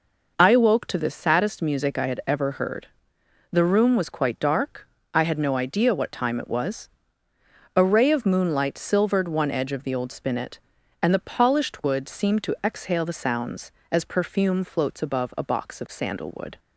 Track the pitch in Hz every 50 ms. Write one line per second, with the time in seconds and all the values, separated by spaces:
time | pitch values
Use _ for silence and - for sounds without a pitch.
0 | _ _ _ _ _ _ _ - 175 196 233 254 233 220 214 233 - - - 165
1 | 156 143 - - - 165 156 175 196 208 - - 165 156 143 135 139 143 - 131
2 | 127 131 127 - - - 147 147 143 139 139 - - - - - - _ _ _
3 | _ _ _ _ _ _ _ _ _ _ - 170 170 175 190 214 233 254 254 220
4 | 165 - - - 143 123 117 _ - 143 151 190 277 - _ - - _ _ _
5 | _ _ - 160 160 170 160 147 147 143 135 127 127 135 - 202 233 254 202 143
6 | 131 - - - 127 120 117 120 - - - 120 131 180 220 - - _ _ _
7 | _ _ _ _ _ _ _ _ _ _ _ - - _ _ 185 185 190 202 220
8 | 254 285 311 277 - 202 185 185 185 175 151 139 139 139 - - - - 208 202
9 | 208 196 202 190 180 170 156 156 151 143 - 127 135 135 143 131 - 135 131 127
10 | 123 123 - - - 131 123 123 123 - - - _ _ _ _ _ _ _ _
11 | - 170 185 190 _ - - - 240 254 277 302 277 - - - - 143 135 135
12 | 135 - - - - 202 208 214 - - 135 - - 226 - - - - 180 170
13 | 165 165 170 - - 131 120 120 120 120 104 - - - _ _ _ _ - 170
14 | - _ - 185 170 - - 196 196 190 185 185 185 - - 170 151 135 _ -
15 | 160 143 135 127 123 - - - - - 127 - - - - - 117 - - -
16 | - 95 98 - - 80 - - - - - _ _ _ _